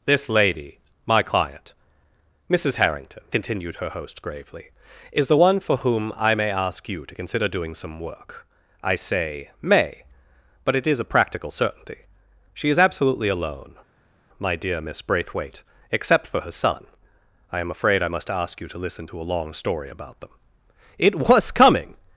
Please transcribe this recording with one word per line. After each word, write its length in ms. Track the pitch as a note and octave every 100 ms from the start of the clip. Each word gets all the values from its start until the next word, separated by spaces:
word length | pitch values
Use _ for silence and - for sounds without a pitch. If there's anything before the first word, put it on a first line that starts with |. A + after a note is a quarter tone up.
"This 240 | - C#3+ -
lady, 500 | A2 G2+ D#2 C#2+ _ _ _
my 160 | - A2
client, 520 | - G2 D2+ C#2 - _ _ _ _ _ _ _ _
Missus 260 | F3 D3+
Harrington," 460 | A2+ F#2 D2 D2+ - _
continued 440 | A#2+ - G#2 E2+
her 160 | - E2
host 320 | F2 D#2+ -
gravely, 480 | F2 D2 C#2+ F2 - _ _ - -
"is 160 | - C#3
the 80 |
one 260 | D3 F3+ G3
for 180 | - C#3
whom 360 | B2+ A2+ G#2+ -
I 200 | A2 G#2+
may 160 | G#2+
ask 360 | F#2+ F#2 - -
you 160 | F2
to 120 | C#2 -
consider 320 | F2+ A#2 G#2
doing 260 | F#2 E2
some 260 | D#2+ E2 D#2+
work. 460 | E2 - - - _ _ _ _
I 100 | -
say 560 | F#2 - G2 D#2+ D2 C#2+ _
may, 440 | E3 G3 E2 - - - _ _ _ _
but 120 | - C3
it 100 | D#3
is 140 | C3
a 140 | A2+
practical 360 | C3 G#2 - D2+
certainty. 560 | - A2 - - - _ _ _ _ _
She 160 | - D3
is 80 | D3
absolutely 500 | F#3 - C3+ B2+ G#2
alone, 480 | F#2 D#2+ C#2 - - _ _ _ _ _ _
my 160 | G2
dear 280 | F2 F#2+ E2+
Miss 180 | D#2 D2+
Braithwaite, 600 | - F#2 - F#2+ D2 - _ _ _
except 360 | A#2+ - E3 -
for 160 | -
her 80 | F2
son. 340 | - F#2 - - _ _ _ _ _ _
I 100 | F2
am 100 | F2
afraid 320 | E2+ A2 G2
I 60 | E2+
must 200 | E2+ -
ask 320 | F#2+ E2+ -
you 80 | E2
to 100 | F2
listen 280 | F2+ -
to 160 | E2 F2+
a 100 | E2
long 220 | F2 D#2
story 360 | D2+ - E2 C#2
about 300 | - - -
them." 120 | - _ _ _ _ _ _ -
It 160 | F3+
was 380 | F#3 C3+ A#3 -
coming! 420 | - B3+ A2 D2 - _